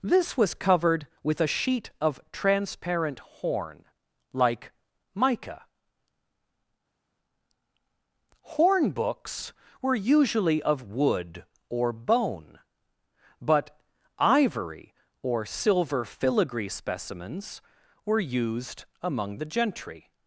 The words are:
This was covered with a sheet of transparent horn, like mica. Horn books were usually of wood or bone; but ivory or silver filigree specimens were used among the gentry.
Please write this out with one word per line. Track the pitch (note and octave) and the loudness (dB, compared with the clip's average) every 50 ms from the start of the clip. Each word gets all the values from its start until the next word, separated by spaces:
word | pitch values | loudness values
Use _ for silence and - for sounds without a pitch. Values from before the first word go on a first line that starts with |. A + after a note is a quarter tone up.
| - | 2
This | G3+ E4 F#4 - - - | 4 2 4 2 2 2
was | - G#3+ - - | 2 2 2 2
covered | - - F#3+ F#3 E3 E3+ E3+ E3 D#3+ D#3 _ _ _ | -2 2 4 4 4 4 2 0 0 -4 _ _ _
with | - D3+ D#3 - | -2 -2 0 0
a | E3 | 0
sheet | D3+ - - - B3+ C4 A#3+ - - _ _ | 0 0 -2 0 0 -2 -2 -4 -10 _ _
of | D#3 D#3 C#3 - _ _ | 0 0 0 -2 _ _
transparent | - - - G3 G3 G3 G3+ - - - - F3 F3+ E3+ E3 D3+ C3+ - | -12 -2 2 2 2 2 -2 -6 -10 -8 -6 -4 -2 -2 -2 -4 -4 -8
horn, | - - - - - E3+ C3+ G#2 F2 D#2 D2+ D#2 _ _ _ _ _ _ _ _ _ _ - | -16 -20 -14 -6 -4 -2 -2 -2 -4 -8 -12 -18 _ _ _ _ _ _ _ _ _ _ 0
like | C3 B2+ A#2+ A#2+ - - - _ _ _ _ _ _ _ _ _ | 2 2 2 2 -2 -10 -20 _ _ _ _ _ _ _ _ _
mica. | G3 A#3+ C4+ B3 - - - D#2+ - - _ _ _ _ _ _ _ _ _ _ _ _ _ _ _ _ _ _ _ _ _ _ _ _ _ _ _ _ _ _ _ _ _ _ _ _ _ _ _ _ _ _ _ _ _ _ _ _ _ _ _ _ _ - _ | 0 0 0 0 -2 -6 -14 -14 -14 -16 _ _ _ _ _ _ _ _ _ _ _ _ _ _ _ _ _ _ _ _ _ _ _ _ _ _ _ _ _ _ _ _ _ _ _ _ _ _ _ _ _ _ _ _ _ _ _ _ _ _ _ _ _ -20 _
Horn | _ - - - D#4+ F#4 G4 F#4 D#4 G3 | _ -8 0 2 4 4 6 4 2 2
books | B2 A#2 A2 G#2 A#2+ _ _ - - - - - - _ _ - _ _ | 0 0 -2 -2 -2 _ _ -10 -8 -8 -10 -12 -14 _ _ -20 _ _
were | - C4 B3+ | -2 0 0
usually | A3 F#3+ A3+ C#4+ D4+ C#4+ - - A3+ F#3+ E3 D#3 D#3 | 0 2 4 6 6 6 4 2 2 2 2 2 2
of | - D3 D3+ C3 B2+ | 2 0 0 0 -4
wood | G2 G#2 B2 D3 C3+ G#2+ F#2 F2 F2 E2 F2 - _ _ _ _ _ | -8 -2 2 2 2 2 0 -2 -6 -12 -16 -16 _ _ _ _ _
or | B2 A#2+ B2 A#2+ A#2 | -2 -2 -2 -2 -2
bone; | A2 A#2 D#3 A3+ B3 A3+ D#3 G2+ E2 D2+ D2+ D#2 - _ _ _ _ _ _ _ _ _ _ _ _ _ _ _ _ B2 | -4 0 2 2 2 2 -2 -4 -8 -12 -18 -20 -20 _ _ _ _ _ _ _ _ _ _ _ _ _ _ _ _ 2
but | C3 D#3 D3 C#3+ - _ _ _ _ _ _ _ _ _ | 2 2 2 2 -2 _ _ _ _ _ _ _ _ _
ivory | - C3+ F3+ A#3+ D4 D4 G#3 C3+ A#2 F#2 E2 D#2 D#2+ - _ _ _ _ _ _ _ | 2 4 4 6 6 4 2 0 -4 -6 -6 -8 -12 -16 _ _ _ _ _ _ _
or | - C3 A#2+ A2+ G#2+ | -4 -2 -2 -2 -2
silver | - - - - A3 G3 F3+ E3+ C#3 D3 B2+ A#2 | -4 -8 0 2 4 4 4 2 0 0 -2 -2
filigree | - - _ - C3 B2+ A3 F3+ B2 A#2+ A#2 G#2 F#2+ | -4 -4 _ 0 2 4 2 0 0 -2 -6 -4 -4
specimens | - - - G#2 F#2 - - - G2 F2+ F2 F#2+ C3+ G3 - - - - _ _ _ _ _ _ _ _ _ | -8 -6 -6 -6 -6 -6 -6 -10 -10 -8 -8 -8 -8 -10 -10 -12 -14 -16 _ _ _ _ _ _ _ _ _
were | G#3 G#3+ A3 | -2 0 0
used | F#3 C3+ B2 B2 A#2 A2+ A2+ A#2+ B2+ - - - - _ _ _ - | 0 0 0 0 0 0 -2 -4 -6 -8 -14 -16 -18 _ _ _ -6
among | F3+ D3 A#2 G2+ G2+ G2+ | -4 -2 -2 -4 -4 -6
the | G#2 D3+ | -8 -8
gentry. | D#3 - A#3 A#3 A3 - - - - E2 E2 _ _ _ _ _ | -4 -2 -2 -2 -2 -2 -8 -14 -14 -16 -16 _ _ _ _ _